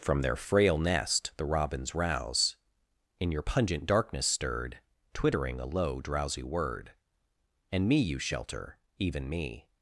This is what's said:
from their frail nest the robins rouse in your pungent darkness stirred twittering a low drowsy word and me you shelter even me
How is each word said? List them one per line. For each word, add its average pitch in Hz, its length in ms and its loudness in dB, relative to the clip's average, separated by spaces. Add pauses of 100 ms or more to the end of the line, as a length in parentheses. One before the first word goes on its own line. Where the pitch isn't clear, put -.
from 71 220 2
their 62 120 2
frail 98 440 4
nest 82 580 0
the 78 80 -4
robins 73 480 -2
rouse 78 640 0 (640)
in 87 120 2
your 76 120 0
pungent 90 440 0
darkness 98 400 2
stirred 62 540 -4 (320)
twittering 67 480 0
a 64 60 -6
low 71 340 0
drowsy 71 460 -4
word 65 480 -4 (800)
and 95 160 2
me 147 120 4
you 73 200 -2
shelter - 580 -6 (220)
even 73 280 -2
me 71 400 -6 (140)